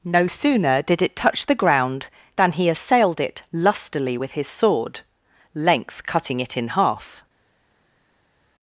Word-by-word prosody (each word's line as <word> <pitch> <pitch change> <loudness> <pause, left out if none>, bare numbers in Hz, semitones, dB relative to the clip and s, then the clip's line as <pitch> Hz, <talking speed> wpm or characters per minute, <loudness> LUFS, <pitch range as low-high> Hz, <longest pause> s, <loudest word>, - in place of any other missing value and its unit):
No 175 0 +2
sooner 180 - +2
did 175 +2 0
it - - -1
touch - - +1
the 285 - +3
ground 135 - +1 0.3
than 185 -3 +3
he 175 +1 0
assailed 180 - +3
it - - -5
lustily 160 -8 0
with 135 +2 -7
his 145 -2 -5
sword, 215 - 0 0.5
length 165 +2 -1
cutting 150 -7 -2
it 125 0 -5
in 115 -1 -3
half. - - -2
170 Hz, 140 wpm, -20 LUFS, 135-185 Hz, 0.5 s, the